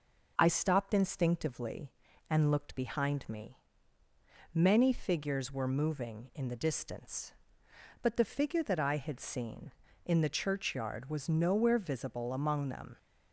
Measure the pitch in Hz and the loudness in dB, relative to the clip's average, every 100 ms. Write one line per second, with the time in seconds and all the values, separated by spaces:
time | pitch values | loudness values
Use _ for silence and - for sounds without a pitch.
0 | _ _ _ - 165 - - 185 - 202 | _ _ _ 4 4 4 2 2 2 0
1 | 196 - 170 170 147 120 120 90 139 _ | 0 0 0 2 -2 -4 -6 -6 -10 _
2 | _ _ _ 156 147 147 - - 127 - | _ _ _ 2 4 2 0 -8 -4 -2
3 | 143 143 - 110 107 - _ _ _ _ | 0 -2 -4 -10 -10 -18 _ _ _ _
4 | _ _ _ - - 160 180 214 262 247 | _ _ _ -20 -4 2 6 6 4 2
5 | - 170 147 139 131 135 131 135 156 143 | 0 0 0 -2 -2 -2 0 2 0 -2
6 | 120 107 123 - 131 120 160 - - - | -6 -8 -12 -6 -6 -2 -2 -2 -8 -12
7 | - - - - _ _ _ - - - | -10 -12 -12 -18 _ _ _ -20 -20 -4
8 | 240 - 226 - 285 339 - 170 143 147 | -2 0 0 0 0 0 0 0 0 0
9 | 143 127 - 135 117 - - - - - | -4 -8 -6 -6 -6 -8 -14 -16 -20 -14
10 | - 165 151 - - 196 - 131 110 110 | 2 2 4 0 -2 -2 -4 -4 -4 -6
11 | 131 151 - 160 170 208 233 233 180 135 | -6 -4 0 2 4 4 4 2 0 -4
12 | 131 120 120 131 151 147 139 - - - | -4 -4 -4 -2 0 0 -2 -6 -10 -16
13 | _ _ _ | _ _ _